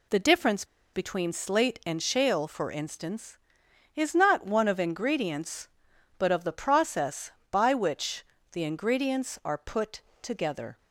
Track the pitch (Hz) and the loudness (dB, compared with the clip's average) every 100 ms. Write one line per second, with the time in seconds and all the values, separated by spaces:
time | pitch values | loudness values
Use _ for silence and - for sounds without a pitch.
0 | _ 202 269 339 247 202 - _ _ - | _ 2 6 6 4 0 -6 _ _ -8
1 | 185 196 170 165 - 202 254 - - 160 | -4 -2 -2 -4 0 2 2 0 -6 -4
2 | - 254 269 175 151 - 151 151 151 - | -2 2 2 2 -2 -4 -6 -4 -8 -8
3 | 165 220 - - _ _ _ _ _ - | -8 -8 -12 -20 _ _ _ _ _ -4
4 | 302 339 392 381 190 214 214 190 170 165 | 0 6 6 4 2 2 2 2 -2 -2
5 | 247 302 190 147 165 - - _ _ _ | -2 0 -2 -4 -8 -12 -16 _ _ _
6 | _ _ 180 175 175 - - 294 320 - | _ _ 0 2 -2 -4 2 2 2 -2
7 | 143 - - _ _ 196 233 277 180 139 | -4 -4 -16 _ _ 2 2 4 0 -2
8 | - - - _ _ 175 156 156 208 262 | -6 -8 -14 _ _ -6 -4 -2 0 0
9 | 269 262 254 - - 151 - 226 214 - | 0 -2 -4 -8 -6 -6 -4 -4 -4 -8
10 | _ _ - 220 160 131 113 113 _ | _ _ -10 -4 -4 -4 -10 -14 _